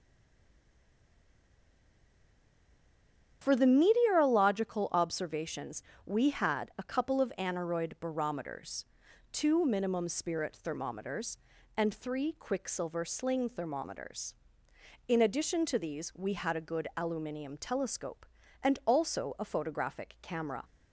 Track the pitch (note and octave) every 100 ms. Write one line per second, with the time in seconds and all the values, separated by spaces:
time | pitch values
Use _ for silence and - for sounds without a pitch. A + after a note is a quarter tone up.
0 | _ _ _ _ _ _ _ _ _ _
1 | _ _ _ _ _ _ _ _ _ _
2 | _ _ _ _ _ _ _ - - _
3 | _ _ _ - - C4 C4 C4 F4+ A4+
4 | A#4+ F4+ C#4+ A3+ G3 G3+ A3 G#3+ G3+ F3
5 | E3+ - F3 D#3 E3 - C#3 - - -
6 | - G#3 C#4+ - F3+ C#3 - - - -
7 | B3 C4+ B3 - F#3 F3+ F3 E3+ E3 D#3+
8 | E3+ D#3 D3+ D3 - G#1 - - - _
9 | - - _ - D4+ D#4+ D#4 G3 F#3+ F#3
10 | F3 - - D#3+ D3+ - E3 D3 B2+ G#2+
11 | B2 D3+ A#3+ - _ - - - G#3+ -
12 | B3+ C4 D4+ - - F#3+ - - E3+ E3
13 | E3+ - B3+ C4 A#3+ - E3+ C#3 F2+ G2
14 | - - - - _ _ _ _ - -
15 | - A#3 A3 A#3+ - E4+ E4 A3+ E3 D3
16 | E3 - F#3+ F#3+ F3 D#3+ D#3+ E3 D3+ -
17 | E3+ E3 D#3 D3+ C#3+ D3 - C4 C4 -
18 | C3 - - _ - - C#4 C#4 - C4+
19 | D#4+ - C3 - - E3+ D3+ D3 C3+ -
20 | - - - E3 D#3 B2 - _ _